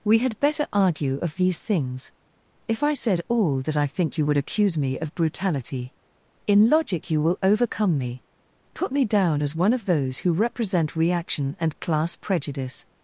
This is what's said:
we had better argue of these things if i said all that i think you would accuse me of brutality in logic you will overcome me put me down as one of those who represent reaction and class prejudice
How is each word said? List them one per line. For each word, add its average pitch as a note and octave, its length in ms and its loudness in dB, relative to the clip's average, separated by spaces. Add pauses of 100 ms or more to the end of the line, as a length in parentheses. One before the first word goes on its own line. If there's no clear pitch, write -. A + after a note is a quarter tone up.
we G#3+ 140 4
had A#3 220 -2
better D4 340 0
argue D#3 480 2
of - 140 -4
these F3+ 240 0
things C3 520 -2 (560)
if A3+ 140 -2
i D4 140 0
said F#3+ 340 0
all F3 320 0
that C#3+ 160 -2
i D3 80 2
think D#3 320 -2
you D3+ 80 0
would D3 120 2
accuse F3+ 380 0
me C3+ 220 0
of D3+ 160 -6
brutality D3 800 -2 (540)
in G#3 240 6
logic D#4 400 0
you D3+ 100 2
will E3 220 2
overcome G3 560 2
me B2 240 -6 (500)
put - 200 -4
me C#4 120 2
down F3+ 380 2
as D3 140 -2
one F#3+ 180 2
of A#3+ 120 -4
those C#3 340 0
who F3+ 120 2
represent F#3 640 0
reaction E3 640 -2
and D#3+ 220 0
class D#3+ 340 -2
prejudice C#3 720 -4 (180)